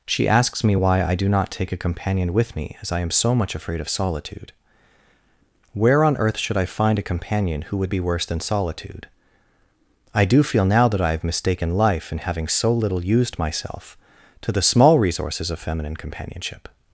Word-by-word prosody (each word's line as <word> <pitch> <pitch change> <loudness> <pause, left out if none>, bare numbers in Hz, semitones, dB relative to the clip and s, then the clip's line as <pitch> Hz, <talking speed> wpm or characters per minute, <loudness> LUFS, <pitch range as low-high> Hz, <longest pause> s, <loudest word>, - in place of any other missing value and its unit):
She - - 0
asks 120 +4 +3
me 105 -3 +4
why 95 -1 +2
I 90 0 -1
do 100 +2 -1
not 100 -2 +1
take 95 0 -6
a 90 - -4
companion 90 0 -3
with 115 0 0
me, 75 - -8
as - - -6
I 85 - -1
am 85 -1 -4
so 115 +8 +3
much 110 -7 0
afraid 80 +1 -7
of 75 - -9
solitude. 85 -6 -5 1.2
Where 125 +9 +4
on 150 -3 +4
earth 110 0 0
should 110 - -2
I 95 -1 +1
find 110 +2 0
a 100 - -5
companion 90 -3 -3
who 100 +4 -6
would 95 +1 -3
be 95 - -2
worse 85 -1 -1
than 85 -1 -5
solitude? 90 -3 -5 1.1
I 100 - +4
do 130 +9 +5
feel 115 -8 +1
now 115 +5 +5
that 100 -4 -2
I 80 -3 +1
have 80 +1 -4
mistaken 85 +1 -2
life 100 -8 +1
in 80 - -4
having 80 -3 -5
so 115 +7 +2
little 105 -6 -1
used 120 +6 +1
myself 80 -3 -6 0.5
to - - -3
the - - -1
small 150 +6 +7
resources 85 -3 -2
of 85 - -6
feminine 80 -1 -6
companionship. - - -10
95 Hz, 200 wpm, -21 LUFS, 85-110 Hz, 1.2 s, small